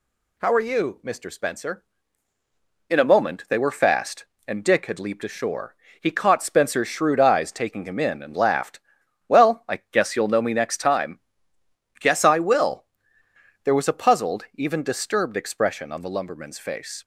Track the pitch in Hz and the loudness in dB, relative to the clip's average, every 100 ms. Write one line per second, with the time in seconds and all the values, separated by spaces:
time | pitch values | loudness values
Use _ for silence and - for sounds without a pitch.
0 | _ _ _ _ - 233 226 254 147 - | _ _ _ _ 0 0 0 -2 -4 -6
1 | 127 117 87 - 87 85 151 190 _ _ | -12 -10 -12 -6 -6 -6 -10 -12 _ _
2 | _ _ _ _ _ _ _ _ _ 160 | _ _ _ _ _ _ _ _ _ 2
3 | 135 202 95 90 - 113 139 - 110 67 | 6 4 4 -8 -4 -2 -2 2 2 2
4 | - - - _ - 104 104 170 - 95 | -2 -14 -18 _ -10 -4 2 2 0 -8
5 | 101 98 107 - 110 69 - _ _ _ | -8 -8 -10 -6 -6 -4 -10 _ _ _
6 | 160 - 208 175 - 160 143 131 113 - | -6 0 2 2 4 2 2 0 -4 -2
7 | 160 135 135 92 80 - 113 104 92 98 | 0 4 4 4 -2 -6 -8 -6 -8 -4
8 | 143 76 71 78 110 76 - - _ _ | -4 -4 -8 0 2 2 -4 -14 _ _
9 | _ _ _ 151 226 226 - 110 _ 113 | _ _ _ 6 6 2 -8 -8 _ 0
10 | 101 - 107 113 117 113 117 - 143 135 | 0 0 0 0 0 -2 -2 -2 0 0
11 | 76 90 _ _ _ _ _ _ _ _ | -2 -10 _ _ _ _ _ _ _ _
12 | 139 135 160 160 170 277 - - _ _ | 0 4 4 2 2 2 0 -4 _ _
13 | _ _ _ _ _ _ - 139 143 - | _ _ _ _ _ _ 0 0 0 2
14 | 247 208 92 101 - - 143 160 135 123 | 2 2 0 -6 -10 -8 -6 -4 -4 -6
15 | - 214 170 101 - - 104 - 73 78 | -4 -2 -2 -6 -8 -2 -2 -2 -10 -10
16 | 90 95 92 78 76 - - 71 - - | -6 -6 -8 -12 -14 -12 -10 -10 -10 -16